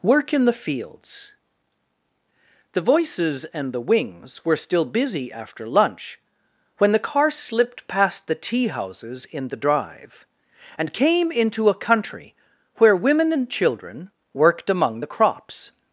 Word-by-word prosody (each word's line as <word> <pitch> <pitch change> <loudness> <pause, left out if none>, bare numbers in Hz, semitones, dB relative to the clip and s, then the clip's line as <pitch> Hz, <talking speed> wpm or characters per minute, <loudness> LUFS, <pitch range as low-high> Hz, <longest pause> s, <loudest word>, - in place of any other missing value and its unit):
WORK 290 - +3
IN 275 -4 +3
THE 240 - +4
FIELDS 410 - -5 1.4
The - - -1
voices 185 - +2
and 140 -5 -5
the 125 -1 -5
wings 130 - -2
were 165 -1 +2
still 170 +2 0
busy 200 - -2
after 110 0 -12
lunch, - - +1 0.6
when 205 0 +5
the 220 0 +2
car 295 +1 +2
slipped 245 -5 -1
past 195 0 +1
the 160 - -1
tea 240 +7 -1
houses 115 - -6
in 135 -5 -8
the - - -10
drive, 145 -3 -3 0.5
and 160 -1 -4
came 330 - +2
into 225 -4 +2
a 200 - +1
country 225 +1 -1 0.5
where 220 -3 +8
women 300 - +2
and 270 -6 -1
children 190 -6 -2 0.2
worked 165 +6 +3
among 120 -11 -1
the - - -6
crops. - - -1
210 Hz, 145 wpm, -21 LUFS, -, 1.4 s, where